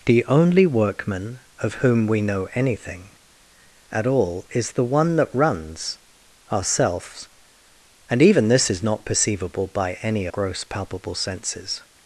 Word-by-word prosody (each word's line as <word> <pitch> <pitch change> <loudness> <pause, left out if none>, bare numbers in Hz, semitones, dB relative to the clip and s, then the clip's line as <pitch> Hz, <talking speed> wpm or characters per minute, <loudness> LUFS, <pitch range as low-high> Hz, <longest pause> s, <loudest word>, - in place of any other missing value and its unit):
The 120 0 +5
only 175 +7 +6
workman 105 - -2 0.2
of 110 -1 -4
whom 115 -4 +3
we 110 -1 +1
know 100 -2 -2
anything 100 -8 -3 0.8
at 110 +3 -2
all 95 -8 0
is 120 -3 -2
the 130 - 0
one 155 +6 +2
that - - +3
runs 80 - -1 0.5
ourselves - - -1 0.8
and 120 - +2
even 190 - +7
this 130 +1 +5
is 95 -4 -3
not 110 -1 -2
perceivable 95 -3 0
by 95 -2 -4
any 110 -4 -2
gross 95 0 -4
palpable - - -9
senses. - - -5
110 Hz, 135 wpm, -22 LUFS, 95-125 Hz, 0.8 s, even